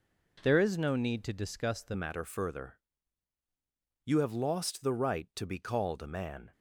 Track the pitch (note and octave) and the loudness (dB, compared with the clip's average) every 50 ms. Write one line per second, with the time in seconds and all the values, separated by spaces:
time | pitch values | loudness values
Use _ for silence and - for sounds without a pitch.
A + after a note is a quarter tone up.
0 | _ _ _ _ _ _ _ - - C3 C#3+ E3 G3 G#3+ F#3+ E3 D#3+ D3 C3+ B2 | _ _ _ _ _ _ _ 0 4 6 8 8 6 4 2 2 2 2 2 2
1 | A#2+ A#2+ A#2 A2 - - G#2+ F#2+ G#2 - - - - A#2 A2+ - - - G#2+ G2 | 2 2 0 -2 -4 -6 -4 -4 -4 -6 -4 -2 -2 -2 -2 -2 -4 -4 -2 -2
2 | F2 D#2 D#2 E2 E2 - - A2 F#2+ F2 C#2+ C#2 - - - _ _ _ _ _ | -2 -2 -4 -4 -6 -4 -4 -2 -2 -2 -2 -6 -10 -10 -14 _ _ _ _ _
3 | _ _ _ _ _ _ _ _ _ _ _ _ _ _ _ _ _ _ _ _ | _ _ _ _ _ _ _ _ _ _ _ _ _ _ _ _ _ _ _ _
4 | _ B2 C#3+ D#3 D3 A#2+ A2 A#2 B2+ C#3+ E3 F3+ E3+ - - - C3+ C3+ B2 A#2 | _ 2 4 4 4 2 0 -2 0 0 0 -2 -4 -6 -8 -2 -2 0 0 2
5 | C3+ C3+ A2 E2 E2+ _ _ - G#2 E2+ F#2 F2+ - - A#2+ A#2+ G#2 F2 D#2+ - | 0 0 0 -2 -4 _ _ -8 -6 -6 -6 -8 -4 -2 0 2 2 0 -2 -4
6 | D#2 D2 D#2 F#2 F#2 D#2+ C#2+ C2+ A#1+ - _ _ | -6 -6 -4 -4 -4 -6 -8 -10 -14 -16 _ _